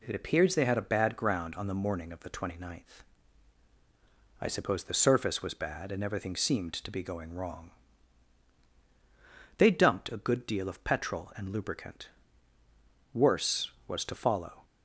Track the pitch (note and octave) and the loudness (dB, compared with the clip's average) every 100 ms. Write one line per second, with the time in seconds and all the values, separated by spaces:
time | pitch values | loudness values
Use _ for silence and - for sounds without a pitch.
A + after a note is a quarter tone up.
0 | - G#2 - D#3+ F#3 - B2 A2+ - G#2+ | -6 -6 2 4 6 4 2 2 2 4
1 | A2 - A2 F#2 E2 E2 G2+ F#2+ G2+ F#2+ | 4 2 0 0 -2 -6 -4 0 0 -2
2 | E2 E2+ - - F2+ E2 F2 E2+ - - | -6 -12 -12 -6 -6 -6 -12 -12 -16 -20
3 | - _ _ _ - _ _ _ _ _ | -20 _ _ _ -20 _ _ _ _ _
4 | _ _ _ - - - F#2+ F#2+ - - | _ _ _ -8 -6 -4 -2 -4 -2 2
5 | - C3 G2 - E2+ - D#2 D2+ G2 G2 | 6 6 2 -2 -6 -6 -8 -8 -8 -4
6 | G2+ G2+ G2 F2 - B2 E2+ - - G2 | -4 -4 -4 -4 0 0 -2 -8 -6 -6
7 | F2+ E2+ D#2+ F2 F2+ E2 E2+ - _ _ | -6 -8 -8 -8 -8 -8 -16 -20 _ _
8 | _ _ _ _ _ _ _ _ _ _ | _ _ _ _ _ _ _ _ _ _
9 | _ _ - - - - A3 F3 E3+ F#2+ | _ _ -20 -20 -20 6 6 8 6 4
10 | - G#2+ - A#2+ - G#2 F#2+ - - C3+ | -6 -4 0 0 0 -2 -2 -6 -2 0
11 | - F2 F2 - G2 G#2 G2 - - - | 0 -6 -6 -10 -6 -4 -6 -8 -10 -16
12 | - _ _ _ _ _ _ _ - _ | -20 _ _ _ _ _ _ _ -20 _
13 | _ A#2 C3+ F2 - - - - - F2 | _ 4 4 4 -2 -4 -6 -10 -10 -8
14 | - - B2 G2+ E2+ - _ _ | -8 0 0 0 -4 -16 _ _